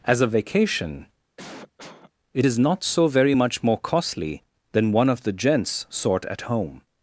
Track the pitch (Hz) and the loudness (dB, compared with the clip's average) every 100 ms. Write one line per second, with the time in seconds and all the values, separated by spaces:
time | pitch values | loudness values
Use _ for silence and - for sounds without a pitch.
0 | - 123 123 110 - 196 214 - 82 71 | 0 2 2 0 0 0 0 -2 -6 -10
1 | - _ _ - - - - _ - - | -16 _ _ -20 -18 -18 -20 _ -20 -20
2 | - _ _ 135 131 117 139 190 - - | -20 _ _ 0 2 4 2 2 -2 2
3 | 165 131 139 131 123 - 120 110 - 165 | 4 4 4 4 2 0 0 0 0 0
4 | - - 80 73 _ _ _ 107 110 104 | -2 -6 -8 -8 _ _ _ 0 2 4
5 | 131 123 110 95 131 151 90 - - - | 2 0 -4 0 0 2 -2 -8 -10 -4
6 | 117 92 - 92 - 117 80 64 _ _ | 0 0 -2 -10 -4 -4 -4 -10 _ _